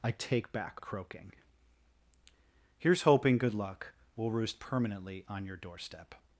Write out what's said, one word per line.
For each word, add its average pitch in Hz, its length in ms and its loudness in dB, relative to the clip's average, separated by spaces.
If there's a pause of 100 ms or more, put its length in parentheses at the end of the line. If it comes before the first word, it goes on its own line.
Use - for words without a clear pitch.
I 117 80 0
take - 400 -2
back 95 300 -8
croaking. - 560 -10 (1500)
Here's - 240 4
hoping 135 380 8
good 120 160 2
luck 98 380 -6 (220)
will 113 160 -2
roost 113 280 -2
permanently 98 680 -4
on 98 180 -6
your 95 100 -8
doorstep." 85 580 -14 (260)